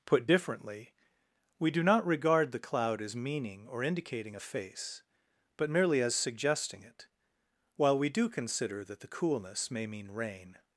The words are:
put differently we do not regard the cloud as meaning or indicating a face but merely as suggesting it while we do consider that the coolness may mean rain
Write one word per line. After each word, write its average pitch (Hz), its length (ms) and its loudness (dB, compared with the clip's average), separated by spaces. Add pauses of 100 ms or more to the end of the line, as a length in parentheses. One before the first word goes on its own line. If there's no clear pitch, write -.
put 123 220 4
differently 117 680 0 (640)
we 160 120 2
do 160 120 2
not 202 220 6
regard 160 460 4
the 120 80 -4
cloud 113 420 0
as 107 140 -8
meaning 120 520 -6
or 123 160 -6
indicating 127 520 -4
a 98 60 -10
face - 640 -10 (540)
but 151 140 -2
merely 160 300 4
as 120 140 2
suggesting 139 680 -2
it - 260 -20 (680)
while 139 220 4
we 143 100 2
do 175 200 0
consider 104 560 -4
that 101 160 -12
the - 80 -16
coolness 113 600 -2
may 113 160 -4
mean 104 240 -10
rain 98 480 -8 (180)